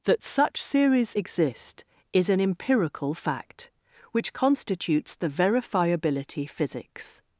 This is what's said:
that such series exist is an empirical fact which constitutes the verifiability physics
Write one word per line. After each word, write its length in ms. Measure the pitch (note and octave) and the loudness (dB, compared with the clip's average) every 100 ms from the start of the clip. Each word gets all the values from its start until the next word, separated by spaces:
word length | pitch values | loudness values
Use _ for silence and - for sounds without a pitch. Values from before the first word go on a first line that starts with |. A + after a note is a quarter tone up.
that 180 | - F3+ | 2 0
such 360 | - - D4 - | 0 0 0 0
series 540 | - C#4 C#4 C4 A#3 G#3+ | 0 2 4 4 2 -2
exist 680 | F3+ - D3+ - - - - _ _ | -4 0 0 0 -14 -16 -20 _ _
is 180 | F#3 F3+ | 0 2
an 100 | F#3+ | 2
empirical 720 | F#3+ F3+ - C4 E3 - C#3 | 2 -2 0 2 2 -2 -4
fact 580 | - D#3+ B2+ - - - _ _ _ - | -2 -4 -4 -8 -18 -18 _ _ _ -4
which 220 | A#3 - | -4 -4
constitutes 840 | - C4+ C#4 - F#3 - D3+ - - | 0 2 2 -2 -4 0 0 0 -6
the 140 | E3 | -4
verifiability 1200 | C#3+ F#3 A#3+ - F#3+ E3+ E3+ D#3+ C#3 C3+ E3 C#3+ | 0 2 2 0 0 2 2 0 -2 -4 -8 -8
physics 720 | - D3 B2+ - - - - _ | -4 -4 -4 -12 -16 -18 -18 _